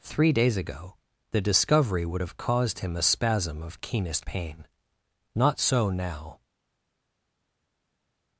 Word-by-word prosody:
Three 155 +1 +2
days 120 -3 +3
ago, 90 +1 -8 0.4
the 110 - +1
discovery 100 - +3
would 90 +2 -4
have 85 - -7
caused 120 -3 -1
him 90 -2 -5
a 85 - -5
spasm 85 -4 +2
of 85 +1 -13
keenest 95 -9 -3
pain. 80 -4 -8 0.7
Not 135 +6 +2
so 120 -6 +3
now. 90 -4 -7
95 Hz, 120 wpm, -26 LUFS, 85-115 Hz, 0.7 s, days